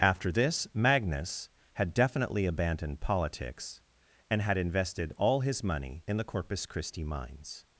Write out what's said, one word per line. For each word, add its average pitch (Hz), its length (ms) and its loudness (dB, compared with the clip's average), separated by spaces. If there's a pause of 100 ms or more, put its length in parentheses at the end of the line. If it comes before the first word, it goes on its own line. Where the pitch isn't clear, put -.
After 92 300 4
this 123 420 2
Magnus 104 760 2 (240)
had 90 180 0
definitely 117 540 2
abandoned 80 540 0
politics 76 800 -4 (500)
and 107 120 2
had 101 140 2
invested 87 600 0
all 123 240 4
his 131 240 -2
money 71 420 -2
in 104 120 0
the 110 60 -2
Corpus - 420 -4
Christi - 360 -6
mines. 71 640 -8 (140)